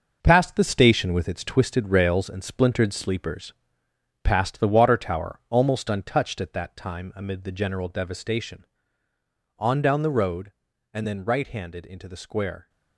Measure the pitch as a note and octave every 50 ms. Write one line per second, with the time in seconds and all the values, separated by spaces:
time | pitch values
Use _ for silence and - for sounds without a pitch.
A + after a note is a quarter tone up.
0 | _ _ _ _ - D#3+ E3 F3+ F3 - - - G3 - - - B2+ A#2 A2 -
1 | - F#2 F2 F2+ E2 - F2 - - - - C3 A#2+ - - C3 G#2 F#2+ F#2+ F#2
2 | F2+ F2 F2 F#2+ F#2+ - F#2 F#2+ - - - - B2+ B2 A2+ - A#2 G#2 - -
3 | - G2 F#2+ F#2 - D#2+ D#2 - - - _ _ _ _ _ _ _ _ _ _
4 | _ _ _ _ _ - G#2 F#2 F#2+ - - - A#2 G2+ G#2 A2+ A#2 A#2+ A#2+ A2
5 | - - F2 E2 E2+ F2 - _ _ _ A#2 B2 C3 C#3+ C3+ - - - G#2 G2+
6 | - - - D3+ B2+ - - - F#2+ - - F#2 F2 - _ - - G2 F2 F2
7 | F2+ F#2+ - F#2+ G2 G2 G2 F#2+ F#2+ G2 F#2 F2+ G#2 F#2+ F#2+ F#2 F2+ F2 - G2
8 | F#2 F2+ F#2 - - - A2 A#2 - - - - _ _ _ _ _ _ _ _
9 | _ _ _ _ _ _ _ _ _ _ _ _ A2 A#2 C3 D3 C#3+ C#3 C#3 D3
10 | D3+ D#3 C#3+ A#2 G2 F#2 E2+ F2 F#2+ G#2 _ _ _ _ _ _ _ _ _ G#2+
11 | G#2+ G#2+ G#2 G2 F#2 G#2+ A#2+ C#3+ C3+ - - A2+ F2+ F2 F2 F2 - - F#2+ F#2
12 | - F2+ F2+ - - _ - G#2+ G2+ F2+ E2 E2 _ _ _ _ _ _ _